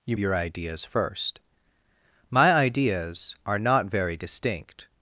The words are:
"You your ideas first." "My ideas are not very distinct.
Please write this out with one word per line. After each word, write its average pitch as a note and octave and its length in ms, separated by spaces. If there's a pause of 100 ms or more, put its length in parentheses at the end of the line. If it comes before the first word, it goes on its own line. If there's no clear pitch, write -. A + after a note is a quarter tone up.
"You A#2 140
your G2 160
ideas E2+ 500
first." - 560 (880)
"My C#3+ 220
ideas A#2+ 800 (100)
are G2+ 140
not A#2 280
very F#2 300
distinct. - 720 (160)